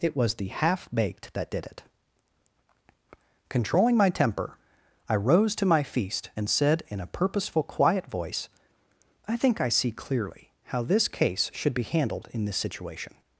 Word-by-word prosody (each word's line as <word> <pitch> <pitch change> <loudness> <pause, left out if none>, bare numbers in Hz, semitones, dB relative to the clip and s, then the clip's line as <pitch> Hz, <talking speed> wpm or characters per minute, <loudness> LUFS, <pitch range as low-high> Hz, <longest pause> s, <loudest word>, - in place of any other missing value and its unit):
It 165 -3 0
was 115 -4 +2
the 100 -3 -5
"half 165 - 0
baked" 110 -5 -2
that - - -5
did - - -5
it. - - -15 1.6
Controlling 180 - +3
my 200 -4 +6
temper 120 - -1 0.5
I 110 - +2
rose 175 - +4
to 200 - 0
my 165 -4 +5
feast 115 -7 -3
and 105 -1 -3
said 150 +3 +3
in 100 -1 -6
a 90 - -7
purposeful, 190 - -1
quiet 190 +6 +2
voice, - - -5 0.8
"I 230 - -1
think 235 -1 +2
I 120 - +1
see 120 +1 +3
clearly 115 -2 -5
how 125 - -2
this 210 - +3
case 95 - +1
should - - -1
be 120 -1 -1
handled 160 +4 -2
in 110 -3 -3
this 100 -3 -2
situation. - - -6
140 Hz, 165 wpm, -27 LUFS, -, 1.6 s, my